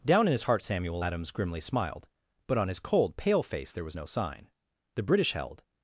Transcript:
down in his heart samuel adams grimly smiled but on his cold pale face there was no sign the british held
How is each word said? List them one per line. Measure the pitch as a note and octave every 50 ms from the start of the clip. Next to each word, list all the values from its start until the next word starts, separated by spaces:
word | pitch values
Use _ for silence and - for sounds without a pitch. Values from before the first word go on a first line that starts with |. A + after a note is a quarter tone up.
| -
down | B2+ E3+ G#3 A#3
in | F#3
his | C#3 A#2 -
heart | - A#2+ G2+ -
samuel | - G#2 F2+ F2+ E2+ E2+ F2
adams | F2 F2 E2+ E2+ E2+ -
grimly | - - G2 F2 E2 E2
smiled | - - B2+ B2 F#2+ D#2 - - - _ _ _ _ _ _ _ _
but | - C3 A#2
on | G2+ F#2
his | F#2 -
cold | - - - F#3+ A#2+ E2+ -
pale | - - G3+ G#3 F3+
face | - - - D2+ C2+ -
there | - F2 E2
was | D#2+ D#2
no | E2 D2
sign | - - A#2+ G2+ D#2+ - G#1 - _ _ _ _ _ _ _ _ _ _
the | - G#2
british | G2 F3 G3+ - -
held | - E2 C2+ A#1+ - - _ _ _ _